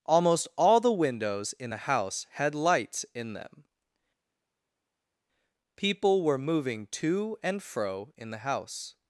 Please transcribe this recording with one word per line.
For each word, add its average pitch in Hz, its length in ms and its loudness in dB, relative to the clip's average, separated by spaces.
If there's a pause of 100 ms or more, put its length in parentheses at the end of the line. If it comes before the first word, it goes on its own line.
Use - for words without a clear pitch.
Almost 170 420 4 (100)
all 202 220 6
the 240 120 4
windows 110 680 -2
in 120 120 -8
the 110 200 -8
house 104 420 -2
had 147 240 -2
lights 151 480 0 (100)
in 113 200 -10
them; - 320 -16 (2000)
people 196 440 2
were 147 160 2
moving 131 500 -2
to 202 540 -2
and 190 220 -4
fro 101 540 -6
in 113 140 -12
the 110 120 -12
house. - 520 -8 (140)